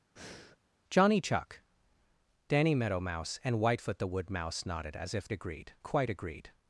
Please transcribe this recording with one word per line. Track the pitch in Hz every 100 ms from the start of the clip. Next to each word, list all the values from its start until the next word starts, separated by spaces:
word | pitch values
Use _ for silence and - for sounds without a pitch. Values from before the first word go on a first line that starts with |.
| _ - - - - _ _ _ _
Johnny | 185 196 214
Chuck, | - 101 - - _ _ _ _ _ _ _ _ _
Danny | 143 160
Meadow | 139 113 90
Mouse | 90 82 82 -
and | 135 117
Whitefoot | 113 120 - 98
the | 95
Wood | 92 90
Mouse | 92 82 -
nodded | 95 82 78
as | 76 87
if | 107 -
agreed | 101 92 73 - -
quite | - 151 123
agreed. | 98 90 73 - _